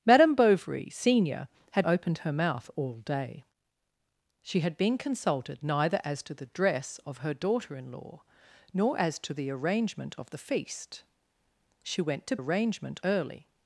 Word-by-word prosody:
Madame 265 +8 +10
Bovary, 220 - +4
senior, 220 - +2 0.3
had 195 -3 +3
opened 170 -1 +1
her 155 - -4
mouth 165 +3 -1
all 130 -6 -5
day. 135 +3 -6 1.0
She 185 - 0
had 165 -2 -2
been 225 +7 +2
consulted 155 - -3
neither 150 +6 +1
as 145 -2 -4
to 155 - -11
the 135 -1 -13
dress 175 -2 -1
of 140 -3 -10
her 150 +2 -3
daughter 185 - -2
in 130 -1 -12
law 125 - -15 0.5
nor 225 +9 +2
as 165 -5 +1
to - - -7
the 140 -2 -5
arrangement 180 - -2
of - - -13
the - - -11
feast; - - -6 0.8
she 185 - -2
went 150 -4 -4
to - - -1
arrangement 195 - -2
early. 185 -6 -1
165 Hz, 160 wpm, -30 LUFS, 145-200 Hz, 1.0 s, Madame